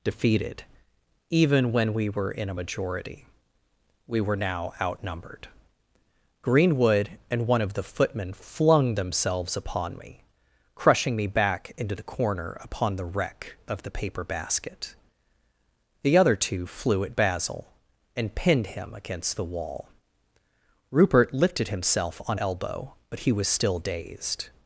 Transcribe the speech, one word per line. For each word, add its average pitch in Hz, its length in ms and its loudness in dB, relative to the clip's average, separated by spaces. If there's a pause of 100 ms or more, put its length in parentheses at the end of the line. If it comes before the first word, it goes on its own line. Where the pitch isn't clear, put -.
Defeated - 600 0 (640)
even 143 420 4
when 113 220 2
we 107 160 0
were 101 220 -2
in 104 180 -6
a 95 60 -6
majority, 90 760 -8 (800)
we 117 120 -2
were 104 180 0
now 92 440 -4
outnumbered. 87 680 -6 (920)
Greenwood 127 720 4 (180)
and 117 180 0
one 120 140 4
of 101 140 -2
the 95 80 -4
footmen 101 500 -2
flung 151 640 2
themselves 92 600 -2
upon 90 420 -6
me, - 260 -18 (520)
crushing 131 400 4
me 107 120 0
back 101 500 0
into 104 180 -4
the 87 80 -12
corner 98 600 -2
upon 101 340 -2
the 92 80 -4
wreck 87 520 -6 (100)
of 110 160 -6
the - 80 -10
paper 95 340 -4
basket. - 720 -6 (1080)
The 143 140 6
other 151 200 6
two 90 280 -2
flew 98 380 0
at 117 140 -6
Basil, 90 580 -2 (420)
and 113 180 -4
pinned 135 320 2
him - 280 -10
against 92 420 -4
the 95 80 -2
wall. 82 460 -8 (1000)
Rupert 139 440 6
lifted 131 340 0
himself 90 580 -2
on 104 120 -2
elbow, - 580 -4 (140)
but - 120 -10
he 131 100 2
was 101 160 0
still 95 320 2
dazed. - 680 -8 (160)